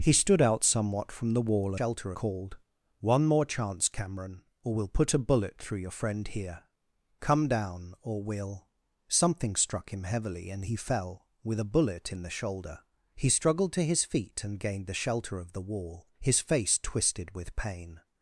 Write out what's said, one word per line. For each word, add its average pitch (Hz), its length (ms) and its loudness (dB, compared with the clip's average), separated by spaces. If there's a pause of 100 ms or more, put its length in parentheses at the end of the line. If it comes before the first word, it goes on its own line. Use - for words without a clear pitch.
He 233 120 6
stood 196 280 6
out 113 220 6
somewhat 104 480 2
from 117 240 0
the 120 80 2
wall 101 320 2
shelter 113 380 -2
called: 95 440 -4 (440)
"One 127 260 4
more 151 180 6
chance, 101 440 -2
Cameron, 95 560 -6 (180)
or 117 100 -2
we'll 110 240 0
put 151 160 4
a 135 140 2
bullet 110 300 2
through - 220 -6
your 90 120 -8
friend 104 340 -4
here. 92 380 -8 (560)
Come 147 300 4
down, 90 440 -2 (100)
or 107 200 -4
we'll" 101 460 -6 (400)
Something 160 480 2
struck - 340 -2
him 95 140 -6
heavily 92 440 -4
and 95 140 -6
he 110 140 -2
fell, 95 500 -4 (160)
with 110 160 0
a 104 140 -4
bullet 110 400 2
in 90 100 -6
the 87 140 -8
shoulder. 95 480 -6 (320)
He 135 120 2
struggled 165 440 2
to 180 100 0
his 165 220 2
feet - 400 -4
and 101 160 -6
gained 98 260 -4
the 95 140 -4
shelter 117 380 -4
of 87 120 -12
the 95 160 -8
wall, 87 400 -8 (140)
his - 180 2
face - 400 0
twisted - 560 -2
with 87 220 -6
pain. 87 420 -6 (240)